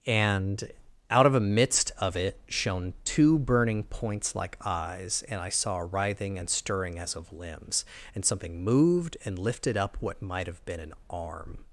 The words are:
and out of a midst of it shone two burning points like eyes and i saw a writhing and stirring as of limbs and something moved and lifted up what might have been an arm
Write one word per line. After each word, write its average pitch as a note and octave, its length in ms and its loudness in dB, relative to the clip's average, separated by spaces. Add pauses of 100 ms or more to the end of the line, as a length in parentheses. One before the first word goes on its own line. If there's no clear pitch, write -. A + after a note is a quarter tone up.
and G2+ 640 2 (380)
out B2 160 8
of C#3 100 8
a B2+ 40 6
midst G#2+ 580 4
of F#2 180 -2
it F2+ 320 -2
shone F#2 460 -2 (100)
two D#3 340 6
burning A#2+ 460 2
points - 520 -4
like F#2+ 300 -6
eyes F2+ 600 -4
and G2+ 140 -4
i F2+ 80 -6
saw F#2+ 280 0
a F2 80 -4
writhing G2 540 -2
and F2 100 -6
stirring F#2 480 -2
as F2 180 -6
of E2 180 -12
limbs E2 500 -6 (320)
and - 80 -4
something F2 400 -2
moved E3 600 4
and F#2+ 120 -6
lifted A2+ 380 -2
up G2+ 240 -2
what - 220 -6
might F#2 260 -6
have F2 180 -12
been E2+ 160 -8
an D#2 140 -12 (160)
arm E2+ 640 -10